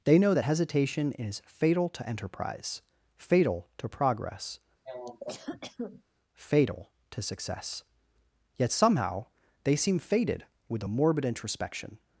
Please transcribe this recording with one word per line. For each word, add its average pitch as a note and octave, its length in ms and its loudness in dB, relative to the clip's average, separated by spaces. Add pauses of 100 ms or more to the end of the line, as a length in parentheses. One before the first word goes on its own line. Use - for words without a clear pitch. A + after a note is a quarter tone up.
They D3+ 140 8
know G3 160 6
that C#3 140 2
hesitation D3 720 0
is G#2+ 340 -6
fatal E3+ 440 2
to - 160 -10
enterprise, - 760 -6 (340)
fatal C#3 520 2 (100)
to A2 100 -6
progress, G#2+ 720 -2 (1700)
fatal - 560 0 (200)
to G#2+ 120 -8
success. - 640 -8 (720)
Yet B2 160 0
somehow A2 540 2 (360)
they C#3+ 140 2
seem F#3 220 0
fated F3 460 -2 (240)
with A2 140 -2
a G2 60 -4
morbid C#3 380 2
introspection - 720 -6 (220)